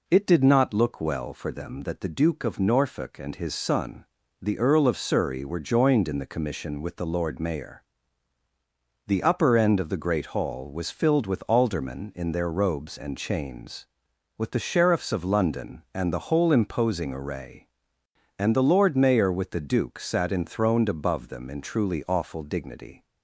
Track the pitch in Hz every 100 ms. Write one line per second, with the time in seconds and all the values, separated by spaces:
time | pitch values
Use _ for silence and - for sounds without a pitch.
0 | _ 190 196 165 131 139 127 104 117 -
1 | 78 67 64 67 - 64 65 65 85 80
2 | 92 80 156 - 117 85 98 123 139 -
3 | 64 - 71 - 82 - - 135 64 65
4 | - _ _ _ 92 - 123 156 139 95
5 | - 131 80 65 69 85 76 117 135 123
6 | 78 71 67 - 76 73 80 73 82 -
7 | 85 87 82 76 82 80 53 - _ _
8 | _ _ _ _ _ _ _ _ _ _
9 | - 95 151 185 147 117 107 101 80 90
10 | 87 80 - 107 78 64 69 73 82 -
11 | 156 151 101 95 - 117 123 87 65 67
12 | 104 - 85 85 87 82 101 73 - -
13 | 73 67 - 92 69 60 55 - - _
14 | _ _ _ - 110 117 - 180 180 170
15 | - 98 90 104 87 65 58 - _ 95
16 | 90 80 - 165 170 139 107 - 117 87
17 | 73 65 69 67 64 - _ _ _ _
18 | _ _ _ - 104 117 131 185 196 131
19 | 135 123 95 90 92 87 71 123 67 -
20 | - 101 90 92 85 - 110 117 107 80
21 | 90 78 60 62 64 71 - 113 101 82
22 | 69 90 78 82 76 87 73 60 53 -
23 | _ _